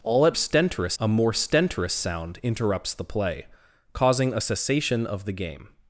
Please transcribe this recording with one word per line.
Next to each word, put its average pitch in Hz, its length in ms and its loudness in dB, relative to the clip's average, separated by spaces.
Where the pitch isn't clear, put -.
All 123 220 4
at 165 100 4
stentorous 147 640 0
a 113 80 0
more 110 260 4
stentorous 151 600 0
sound 85 500 -6
interrupts 110 500 -2
the 95 120 -8
play, 90 420 -4
causing 127 400 2
a 107 80 -2
cessation 117 680 0
of 98 200 -6
the 101 80 -4
game. 87 400 -8